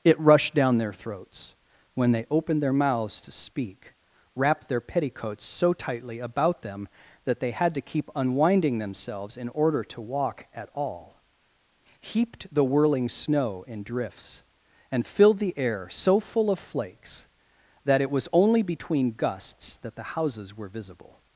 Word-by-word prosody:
It 160 -2 +7
rushed 150 -1 +7
down 130 -5 +5
their 110 -3 -1
throats - - -12 0.4
when 125 -1 +3
they 115 -1 0
opened 155 0 +1
their 135 -1 +2
mouths 130 -7 +1
to - - -13
speak, - - -6 0.4
wrapped 145 +4 +1
their 120 -3 -1
petticoats 115 - -4
so 175 0 +2
tightly 120 -7 -7
about 140 +8 0
them 100 0 -9 0.4
that - - -1
they 125 - -2
had 170 +4 0
to 140 - -2
keep 150 +3 -5
unwinding 145 - +3
themselves 100 +1 -6
in 120 -1 -7
order 150 +3 +1
to 120 - -11
walk 135 +5 -4
at - - -11
all, - - -7 0.8
heaped 230 -3 -3
the 145 -1 +3
whirling 140 -2 +3
snow 125 -11 0
in 110 -4 -10
drifts 120 +2 -7 0.5
and 125 -3 0
filled 205 0 +6
the 195 -4 -1
air 115 -9 -2
so 190 - +4
full 220 0 0
of 195 -3 +1
flakes - - -7 0.6
that 135 -1 +5
it 135 0 -1
was 135 -3 0
only 215 +7 +6
between 160 - -1
gusts 110 - -4
that - - -12
the - - -11
houses 110 -11 -5
were 105 -3 -11
visible. 100 -3 -14
135 Hz, 160 wpm, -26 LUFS, 115-155 Hz, 0.8 s, It